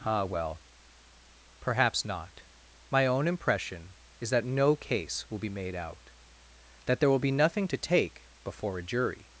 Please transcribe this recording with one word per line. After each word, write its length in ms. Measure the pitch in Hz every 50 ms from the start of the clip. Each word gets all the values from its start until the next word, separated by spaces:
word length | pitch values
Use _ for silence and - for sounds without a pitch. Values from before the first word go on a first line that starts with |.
| -
"Ah, 220 | 110 107 104 98
well; 340 | 92 90 85 82 78 78 - - - - - - - - - - - - - - - - - - - - -
perhaps 440 | - 127 120 120 131 117 - - -
not. 380 | 107 95 85 90 95 - - - - - - - - - - - -
My 160 | 135 135 135
own 220 | 131 127 135 147
impression 680 | 165 180 - - - 110 98 - - 92 85 82 92 - - - - - -
is 120 | 120 107
that 140 | 123 120 110
no 300 | 123 131 139 139 147 151
case 540 | - - - 131 101 82 - - - - -
will 80 | 110
be 120 | 101 104 104
made 260 | 98 101 95 92 90
out; 340 | 87 85 80 - - - - - - - - - - - - - - - - - - -
that 140 | - 127 -
there 80 | 156 139
will 100 | 135 127
be 120 | 131 139
nothing 360 | 135 139 151 170 - 202 196
to 100 | 180 -
take 500 | - - - 175 165 101 85 - - - - - - -
before 360 | 101 - - - 101 92 90
a 40 | 87
jury." 460 | 90 113 123 127 104 80 - - - - -